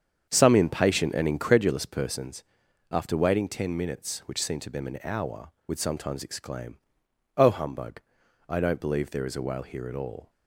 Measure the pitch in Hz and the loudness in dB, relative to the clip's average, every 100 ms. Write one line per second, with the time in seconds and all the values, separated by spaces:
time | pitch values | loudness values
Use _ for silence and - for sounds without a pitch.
0 | _ _ _ - 131 117 85 - 95 - | _ _ _ 6 8 8 6 4 2 4
1 | 80 - 78 76 - 120 98 67 - - | 0 0 0 -2 4 6 6 0 -4 -6
2 | 65 - 65 - _ _ _ _ _ 85 | -4 -6 -10 -14 _ _ _ _ _ -6
3 | - 80 87 101 98 - 95 85 87 67 | -2 2 4 2 0 -4 -4 -2 -4 -6
4 | - - - 67 - 76 - 71 67 65 | -8 -10 -8 -6 -4 -4 -6 -8 -8 -8
5 | - 110 78 53 - _ - 80 - 78 | -6 -4 -4 -8 -16 _ -8 -4 -2 -4
6 | 71 67 65 - - 64 60 60 _ _ | -6 -8 -8 -12 -10 -10 -10 -16 _ _
7 | _ _ _ - 131 95 73 65 58 - | _ _ _ 6 6 6 -6 -6 -10 -12
8 | _ _ _ _ - 87 87 80 76 73 | _ _ _ _ -4 0 0 0 0 -2
9 | 73 69 65 67 65 65 64 67 62 67 | -2 -4 -4 -4 -6 -6 -8 -10 -8 -8
10 | 64 50 50 _ | -8 -10 -18 _